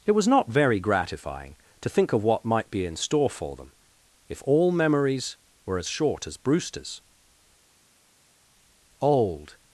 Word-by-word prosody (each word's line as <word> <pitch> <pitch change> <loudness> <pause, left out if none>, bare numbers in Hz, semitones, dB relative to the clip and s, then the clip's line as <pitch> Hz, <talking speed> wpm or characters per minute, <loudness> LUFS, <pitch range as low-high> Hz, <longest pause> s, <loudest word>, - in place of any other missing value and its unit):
It 210 - +4
was 215 +1 +3
not 270 - +5
very 125 -4 +3
gratifying 70 -5 -3 0.3
to - - -4
think 195 -4 +2
of 115 -4 +1
what 110 0 +2
might 115 -1 -1
be 95 -3 -3
in 85 -2 -8
store 150 - +1
for 70 - -9
them 65 0 -20 0.6
if - - -11
all 160 +6 +4
memories 145 -6 +1 0.3
were 95 -1 -3
as 90 - -5
short - - -2
as - - -10
Brewster's. - - -3 2.0
Old 105 - +1
120 Hz, 150 wpm, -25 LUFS, 90-150 Hz, 2.0 s, not